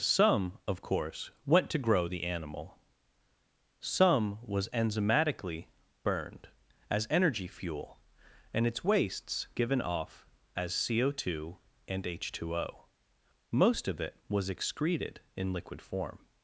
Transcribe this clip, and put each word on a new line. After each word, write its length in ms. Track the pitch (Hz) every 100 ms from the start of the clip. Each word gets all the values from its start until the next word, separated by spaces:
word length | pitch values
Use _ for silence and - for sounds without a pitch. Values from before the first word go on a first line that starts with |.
Some, 560 | - - 208 123 92 92 -
of 140 | 92
course, 480 | - 92 78 - - _
went 240 | 139 175 -
to 80 | 151
grow 300 | 117 98 87
the 180 | 90
animal. 540 | 85 87 78 76 82 - _ _ _ _ _ _ _ _ _ _
Some 580 | - - 185 135 107 104
was 280 | 117 101 95
enzymatically 960 | 120 113 104 104 123 156 - 95 80 - _ _ _
"burned" 440 | 104 90 76 - - _ _ _ _
as 160 | 104 110
energy 360 | 165 180 107 90
fuel 540 | - 87 73 - - _ _ - - -
and 120 | 113 117
its 160 | -
wastes 680 | 180 208 98 - - - - -
given 260 | 120 135
off 440 | 87 85 80 - - _ _ -
as 180 | 87
C 280 | - - 113
O 100 | 131
two 460 | 143 92 78 80 87 _ _ -
and 200 | 95 90
H 260 | 85 -
two 240 | - 82 85
O. 300 | 82 - - _ _ _ _ _ _
Most 360 | 120 202 233 -
of 100 | 82
it 160 | 82 - _
was 180 | 101 95
excreted 720 | 90 - - 156 160 - - _ -
in 160 | 95
liquid 300 | 90 - 73
form. 440 | - 95 80 - - _